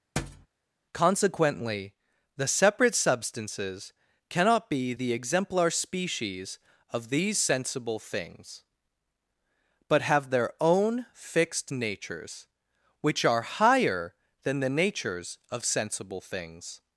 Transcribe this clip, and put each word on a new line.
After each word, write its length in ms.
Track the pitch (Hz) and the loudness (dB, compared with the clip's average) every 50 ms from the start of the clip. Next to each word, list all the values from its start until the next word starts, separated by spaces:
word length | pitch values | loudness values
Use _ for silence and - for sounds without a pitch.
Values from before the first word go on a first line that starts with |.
| _ _ _ - - - - - - _ _ _ _ _ _ _ _ _ - | _ _ _ -4 -4 -4 -14 -20 -20 _ _ _ _ _ _ _ _ _ -2
Consequently 1000 | - 170 175 196 - - 196 - - 160 147 - - 117 113 107 101 95 98 _ _ _ _ _ _ _ _ _ | 4 4 4 6 4 2 0 2 4 2 2 2 0 -4 -4 -4 -4 -6 -10 _ _ _ _ _ _ _ _ _
the 100 | - 135 | -4 -2
separate 480 | 131 - - 185 202 208 - 254 240 - | 0 2 6 4 4 6 6 2 4 4
substances 960 | - - 170 131 120 110 - - 117 110 104 - - 101 95 92 98 - - _ _ _ _ _ _ _ _ | 2 2 2 2 2 -2 -8 -8 -8 -8 -8 -6 -6 -6 -6 -6 -8 -12 -16 _ _ _ _ _ _ _ _
cannot 420 | - 170 180 220 233 220 - _ | 0 2 4 4 4 2 0 _
be 240 | 156 131 127 123 | -4 -2 -2 -4
the 200 | 120 117 127 120 | -4 -2 -2 -2
exemplar 580 | 117 120 123 123 160 180 196 _ 185 180 170 170 | -2 -2 -2 0 0 0 0 _ 0 2 2 2
species 880 | - - - _ - 185 180 165 - - 120 101 95 92 95 - - _ _ _ _ _ _ _ | 2 -2 -4 _ -4 -4 -4 -4 -4 -4 -4 -4 -4 -6 -10 -10 -12 _ _ _ _ _ _ _
of 180 | - 120 117 113 | -6 -6 -4 -2
these 300 | 135 147 185 214 208 - | -2 0 0 0 0 0
sensible 600 | - - 147 131 127 - - 131 117 117 110 107 | 0 0 0 0 -2 -6 -8 -6 -6 -6 -6 -6
things; 640 | - - - 104 85 82 87 - - - - - _ _ _ _ _ _ _ _ _ _ _ _ _ _ _ _ _ _ _ _ _ _ _ _ _ _ | -6 -6 -6 -6 -6 -8 -14 -18 -18 -18 -20 -20 _ _ _ _ _ _ _ _ _ _ _ _ _ _ _ _ _ _ _ _ _ _ _ _ _ _
but 120 | 156 143 | 2 2
have 280 | 131 156 160 147 131 131 | 4 4 2 2 2 2
their 220 | 131 123 117 - - _ | 0 0 0 0 -2 _
own 460 | 160 165 175 190 202 220 233 247 240 _ | 2 4 4 4 4 0 -2 -4 -8 _
fixed 600 | _ - - - - 165 165 165 - - - - | _ -20 -18 -2 0 0 0 0 -2 -8 -6 -6
natures, 760 | 139 127 120 107 98 - - - 87 80 - - - - - _ _ _ _ _ _ _ _ _ _ _ | -6 -4 -4 -4 -4 -6 -10 -12 -12 -12 -12 -14 -16 -16 -18 _ _ _ _ _ _ _ _ _ _ _
which 240 | - 151 151 - - | -2 0 0 2 2
are 160 | 143 117 117 | 4 2 2
higher 760 | 110 - - - 208 233 262 262 214 131 95 87 85 85 _ _ _ _ _ _ _ | 0 -4 0 4 6 6 6 6 4 2 0 -2 -4 -8 _ _ _ _ _ _ _
than 160 | 139 135 143 | -2 -2 0
the 100 | 135 131 | 0 0
natures 680 | 135 151 180 208 196 - - 113 90 87 87 - - _ _ _ | 2 2 0 0 0 -4 -6 -4 -6 -6 -8 -12 -14 _ _ _
of 140 | 120 120 - | -10 -6 -4
sensible 560 | - - 135 110 104 - - 110 95 98 92 | -2 -2 -2 -2 -4 -6 -10 -8 -8 -8 -10
things. 600 | - - - 92 85 82 82 85 - - - - _ _ _ | -8 -8 -8 -8 -8 -10 -14 -16 -16 -16 -16 -18 _ _ _